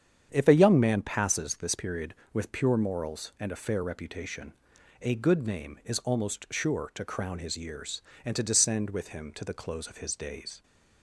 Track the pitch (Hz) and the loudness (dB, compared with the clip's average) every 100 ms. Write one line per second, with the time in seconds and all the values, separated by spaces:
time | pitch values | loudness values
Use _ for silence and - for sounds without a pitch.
0 | _ _ _ 139 139 151 202 160 113 107 | _ _ _ 4 8 10 10 10 6 2
1 | - - 104 - 73 - 85 - 95 85 | 0 -2 0 0 -4 -6 -4 -4 -4 -6
2 | 80 - _ 113 - - 131 117 104 87 | -6 -12 _ -4 -4 0 2 4 2 -2
3 | 78 78 - _ 104 90 - 104 90 85 | -6 -8 -14 _ -8 -6 -2 -2 -2 -6
4 | 85 90 82 - 76 - _ - _ _ | -10 -10 -10 -12 -14 -18 _ -20 _ _
5 | 123 117 139 175 110 92 71 76 - 117 | -4 0 2 2 0 -4 -8 -14 -6 -4
6 | - 123 104 - - - 156 110 71 - | -2 -2 -2 -6 -8 -4 -2 -2 -6 -10
7 | 101 - 92 87 80 80 82 73 - - | -8 -6 -6 -6 -8 -8 -8 -10 -10 -12
8 | - - 120 113 110 107 - 110 101 98 | -14 -12 -6 -4 0 2 2 0 -2 -4
9 | - 80 76 - - - - 80 - - | -8 -12 -12 -10 -10 -8 -8 -8 -10 -12
10 | - - 73 71 - - _ _ _ _ | -10 -8 -8 -10 -14 -18 _ _ _ _